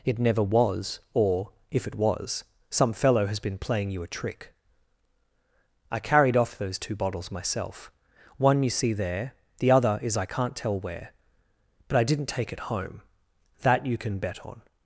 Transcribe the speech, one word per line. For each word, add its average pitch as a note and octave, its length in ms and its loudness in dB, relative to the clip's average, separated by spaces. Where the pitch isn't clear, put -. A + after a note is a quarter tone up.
It A#2 160 -2
never A#2 240 2
was, G2 560 0
or, G2 380 2
if - 180 -2
it G#2 80 -8
was, - 480 0
some A#2+ 240 2
fellow A#2+ 340 4
has G2+ 120 -4
been F#2+ 180 -6
playing G2+ 340 -2
you F#2 120 -6
a E2+ 40 -10
trick. - 460 -10
I A#2 80 -4
carried C3+ 380 4
off A#2+ 200 2
those F#2+ 220 -6
two - 160 -6
bottles F#2+ 360 -4
myself. - 600 -6
One C#3 260 4
you B2+ 60 2
see A2+ 240 0
there; G2 400 -2
the B2+ 120 4
other A#2+ 300 6
is A2 160 -2
I F#2+ 80 -2
can't B2 300 -4
tell G2+ 240 -2
where; F2+ 340 -10
but C#3 100 0
I A#2 60 4
didn't C#3+ 260 0
take - 220 -4
it - 200 -8
home. G2 320 -6
That B2+ 260 4
you B2 100 0
can G#2 220 -4
bet F2+ 260 -6
on." - 200 -14